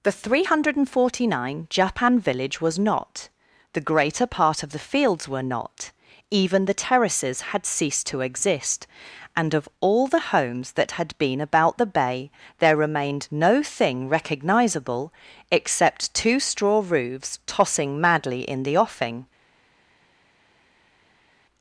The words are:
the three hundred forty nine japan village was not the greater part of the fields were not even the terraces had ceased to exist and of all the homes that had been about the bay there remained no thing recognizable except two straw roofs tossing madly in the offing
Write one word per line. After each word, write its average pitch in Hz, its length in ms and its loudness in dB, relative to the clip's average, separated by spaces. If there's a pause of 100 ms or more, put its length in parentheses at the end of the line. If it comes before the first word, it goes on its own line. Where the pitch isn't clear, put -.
the - 200 -2
three 277 220 0
hundred 302 340 2 (100)
forty 247 440 0
nine 143 380 -4
japan 233 520 2
village 135 400 -2
was 165 180 0
not - 480 -2 (460)
the 151 140 -4
greater 156 400 2
part 160 360 0
of 147 60 -12
the - 180 -12
fields 262 400 0
were 135 160 -4
not - 480 -8 (400)
even 190 360 2
the 196 140 -2
terraces 190 600 0 (100)
had 196 140 -4
ceased - 420 -4
to 135 140 -4
exist 131 680 -4 (480)
and 160 180 0
of 151 140 0 (140)
all 220 260 4
the 330 240 0
homes 127 400 0
that - 220 0
had - 260 -6
been 135 220 0
about 160 400 2
the 240 80 2
bay 131 420 -2 (300)
there 156 160 6
remained 147 560 -2
no 180 320 4
thing 131 440 -2
recognizable 156 1040 -2 (380)
except - 640 0
two 240 260 2
straw 208 460 0
roofs 135 600 -4
tossing 147 520 0
madly 156 420 2
in 131 200 -6
the 143 160 0
offing 131 480 -2 (2250)